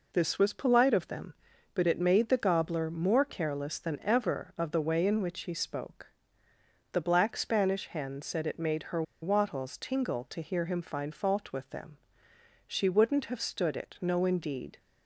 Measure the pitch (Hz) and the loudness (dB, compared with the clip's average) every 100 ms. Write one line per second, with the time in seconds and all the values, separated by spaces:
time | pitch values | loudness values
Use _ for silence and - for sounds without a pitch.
0 | _ 175 160 - 208 - 240 240 269 208 | _ -2 0 2 0 2 4 6 6 2
1 | - - - - _ _ _ - 170 - | 0 -8 -8 -16 _ _ _ 0 2 2
2 | 175 190 233 254 202 170 160 165 160 165 | 4 4 4 2 4 2 2 -2 -2 0
3 | 180 247 277 - 156 143 143 - 165 147 | 2 4 2 -2 -2 -2 -6 -4 -4 -4
4 | 190 240 196 143 - - 160 165 151 160 | 0 2 2 -2 -6 -6 -2 0 2 2
5 | 190 214 180 - - 165 - 135 - - | 2 2 -2 -6 -8 -6 -4 -6 -8 -14
6 | - _ _ _ _ _ _ _ _ 175 | -20 _ _ _ _ _ _ _ _ -2
7 | 170 175 208 - - 220 190 196 - 160 | 2 4 2 -2 -2 2 2 0 -4 -6
8 | 139 139 - 165 156 - 160 156 - 170 | -4 -6 -6 -4 -4 -2 -2 -2 -2 -4
9 | 160 _ 165 208 202 135 131 - - 262 | -4 _ 0 0 0 -4 -6 -10 -4 -2
10 | 240 127 127 - 156 180 170 180 - 143 | 0 -4 -4 -10 -4 -2 0 -4 -2 -4
11 | 147 - 196 202 - 135 - - - 147 | -4 -2 0 0 -2 -8 -6 -10 -10 -18
12 | _ _ _ _ _ _ _ - 190 180 | _ _ _ _ _ _ _ -2 2 4
13 | 220 277 - 247 - - 170 127 - - | 4 2 -2 -6 -6 -2 -2 -2 -8 -6
14 | 175 175 185 180 156 135 73 - _ _ | -2 2 2 0 -2 -6 -8 -14 _ _